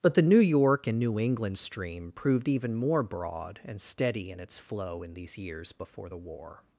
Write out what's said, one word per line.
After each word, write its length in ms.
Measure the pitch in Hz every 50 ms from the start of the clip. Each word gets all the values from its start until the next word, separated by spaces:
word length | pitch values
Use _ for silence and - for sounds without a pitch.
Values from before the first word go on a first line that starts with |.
But 140 | - 170 -
the 80 | 185 165
New 160 | 165 202 233
York 480 | 220 180 151 143 139 135 139 139 -
and 100 | 117 113
New 220 | 113 120 120 107 107
England 400 | 113 123 127 113 113 98 95 -
stream 520 | - - - - 92 85 85 87 85 85
proved 360 | - - - 139 131 123 127
even 260 | 143 139 127 120 117 113
more 300 | 113 123 143 165 156 120
broad 580 | 98 - 87 87 85 85 82 80 87 101 - -
and 160 | - 110 95
steady 520 | - - - - 135 123 117 110 92 92
in 80 | 87 78
its 180 | 90 - -
flow 460 | - - - 110 104 95 90 85 87 87
in 100 | 85 82
these 240 | 90 90 87 -
years 360 | - 98 90 80 80 85 - -
before 360 | _ - - _ - 98
the 100 | 85 90
war. 460 | 87 87 87 80 - 82 80 80 - _ _ _